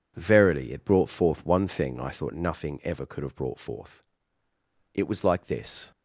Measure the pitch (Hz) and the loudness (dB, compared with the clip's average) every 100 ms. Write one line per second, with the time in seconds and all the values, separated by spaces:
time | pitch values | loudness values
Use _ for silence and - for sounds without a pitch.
0 | _ - 82 107 98 71 60 67 - 95 | _ -12 6 8 8 2 -6 -8 2 4
1 | 85 - 85 80 - 90 98 - 69 62 | 4 2 0 2 0 2 2 -2 -4 -4
2 | 65 - - 80 85 78 78 71 - 80 | -10 -8 -8 -4 -4 -4 -10 -8 -8 -8
3 | 67 - 69 - 65 - - 58 - - | -8 -8 -10 -6 -8 -8 -12 -12 -14 -20
4 | _ _ _ _ _ _ _ _ _ - | _ _ _ _ _ _ _ _ _ -4
5 | 87 101 98 90 _ 69 - - - _ | -2 0 2 2 _ -6 -6 -10 -12 _